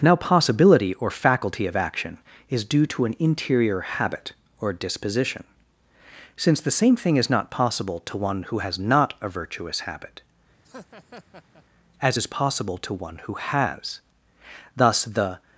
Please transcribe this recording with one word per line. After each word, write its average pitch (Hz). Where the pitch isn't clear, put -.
Now 165
possibility 151
or 107
faculty 110
of 87
action 85
is 113
due 147
to -
an 110
interior 123
habit -
or 104
disposition: 101
since 160
the 135
same 240
thing 165
is 120
not 120
possible 101
to -
one 98
who 113
has 95
not 127
a 107
virtuous 85
habit, -
as 131
is 113
possible 107
to -
one 85
who 104
has. -
Thus 120
the 101